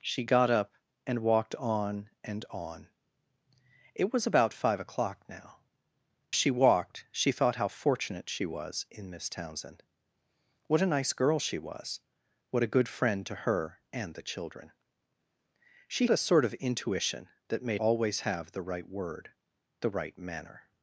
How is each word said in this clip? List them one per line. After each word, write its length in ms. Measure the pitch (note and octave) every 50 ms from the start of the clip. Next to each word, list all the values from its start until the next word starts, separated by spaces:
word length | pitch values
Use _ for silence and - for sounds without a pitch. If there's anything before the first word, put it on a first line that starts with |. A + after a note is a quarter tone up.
She 220 | - - - - A#2+
got 260 | A#2 B2+ B2 B2+ A#2+
up 240 | A#2+ G#2+ G2+ - _ _ _ _ _ _ _
and 140 | - B2+ A#2+
walked 360 | A2 A2+ A2+ A2 A2+ _ -
on 540 | - C#3 A#2 A2 G#2+ G#2 G2+ G#2 G2+ G#2 G#2+ _ _ -
and 200 | A2+ G#2 G#2 - -
on. 400 | - G2 E2+ E2 E2 E2 F2+ _ _ _ _ _ _ _ _ _ _ _ _ _ _ _ _ _ _ _ _ _ _
It 180 | - E3+ A3
was 140 | - A#3+ -
about 280 | A3+ E3 C#3 A#2 G#2+ -
five 260 | - - A#2 G#2 F#2
o'clock 440 | F2+ - - - A#2 G2 G2 _ _ -
now. 300 | F#2 F#2 - - - _ _ _ _ _ _ _ _ _ _ _ _ _ _ _ -
She 160 | - - D3
walked, 540 | B2 B2 C3+ B2+ G2+ F2+ E2+ _ - - - _
she 220 | - - - C#3 B2
thought 220 | - C#3 B2 A2+
how 120 | A#2 A2+
fortunate 640 | F#2+ - - - D3 C3 - - - F#2+ F2+ - -
she 160 | - - G2+
was 400 | E2 D#2+ D#2 D#2 E2 - - - _
in 200 | - A2 G2+ F#2
Miss 180 | F2+ E2+ -
Townsend; 560 | - - - E2+ D#2+ D#2 - - C#2+ E2+ - _ _ _ _ _ _ _ _ _ _ _ _ _ _ _ _ _
what 140 | _ D3+ D#3+
a 120 | F#3 F#3 D#3
nice 180 | C#3 C3+ -
girl 260 | - - B2+ C#3+ D#3+
she 200 | D3 - - -
was, 420 | D#2+ D2+ D#2+ E2 - - - - - _ _ _ _ _ _ _ _ _ _
what 140 | - A#2+ A#2+
a 100 | A2 -
good 140 | C3 B2
friend 380 | - - - C3 A#2 G#2 G2 F#2
to 100 | - G#2+
her 460 | - - B2 G#2+ F2+ D#2+ D#2+ - _ _ _
and 220 | - B2+ G#2+ E2+ D#2+
the 80 | -
children. 500 | - - - - F2 D#2 - - D#2 D#2+ _ _ _ _ _ _ _ _ _ _ _ _ _ _ _ _ _ _ _ _ _ - _ _
She 180 | - - B3 A#3
a 60 | A3
sort 280 | - - - F3+ D#3 B2+
of 100 | G#2+ -
intuition 720 | - - B2+ B2 - - A#2 G2 E2+ - - - - - - _ _ _ _
that 160 | A2+ - B2+
made 180 | A#2+ G#2+
always 460 | G2+ A2 A2 A#2 A2+ A2+ G#2+ G#2 -
have 320 | - A2 F#2+ E2+ E2 - -
the 80 | F#2+
right 260 | F2 F2+ F2+ F2 -
word, 440 | - F#2+ G2 F#2 E2+ D#2 D#2 - - _ _ _ _ _ _ _ _ _ _
the 80 | - A2+
right 280 | G2 F#2 D#2 D#2 _
manner. 520 | - F2+ F2+ E2 D#2+ D#2 - - - _ _ _ _